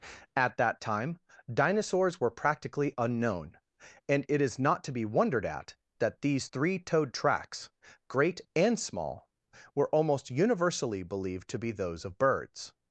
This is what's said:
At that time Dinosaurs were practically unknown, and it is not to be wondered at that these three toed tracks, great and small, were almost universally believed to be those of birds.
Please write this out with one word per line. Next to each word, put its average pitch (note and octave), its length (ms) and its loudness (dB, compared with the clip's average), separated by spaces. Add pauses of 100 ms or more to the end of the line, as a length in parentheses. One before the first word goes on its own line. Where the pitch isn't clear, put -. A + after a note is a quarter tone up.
(340)
At B2+ 220 2
that A#2 240 0
time A#2 380 -4 (340)
Dinosaurs F3+ 640 2
were A#2 120 2
practically D3 680 -2
unknown, A#2 600 -2 (500)
and C#3 180 2
it D3 140 2
is C3 160 0
not D3+ 280 2
to D3+ 60 -8
be A#2+ 140 -2
wondered A#2+ 400 0
at D2+ 300 -6 (240)
that - 220 -2
these C#3+ 260 0
three F3 360 -2
toed D#3 360 -2
tracks, - 560 -2 (360)
great E3 340 2 (140)
and G3+ 240 4
small, - 520 -8 (440)
were C#3+ 140 2
almost D#3 400 2
universally E3 720 0
believed F#2 480 -6
to A#2 100 -4
be A2+ 120 -4
those F2+ 340 -4
of F2+ 140 -10
birds. - 560 0 (160)